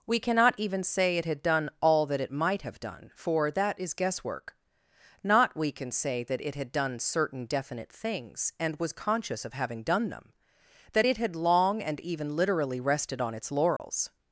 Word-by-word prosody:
We 230 +1 +2
cannot 235 -1 +5
even 195 -3 -2
say 180 -1 +2
it 165 - -1
had 155 -3 -3
done 160 -2 +2
all 155 -1 +6
that 140 -2 -2
it 130 - -5
might 165 +7 0
have - - -10
done, - - -11
for 155 -3 0
that 200 +4 0
is 185 -4 -4
guesswork. 185 +1 -4 0.7
Not 215 +3 +5
we 155 -2 -1
can 130 -3 -9
say 125 -4 -1
that 130 +1 -3
it 145 -1 -6
had 135 -3 -7
done 135 -5 -1
certain 135 -4 -1
definite 125 -2 -5
things 200 - -4
and 160 -1 -2
was 165 -1 -2
conscious 215 - -2
of - - -9
having 120 -4 -5
done 215 - +2
them; - - -13 0.6
that 220 +2 +6
it 255 -2 +3
had 225 -7 -2
long 180 +5 +4
and 155 -5 -4
even 155 -3 -5
literally 160 -8 +1
rested 140 -1 0
on 115 -2 -1
its 110 - -7
laurels. 150 +4 0
160 Hz, 195 wpm, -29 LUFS, 140-190 Hz, 0.7 s, all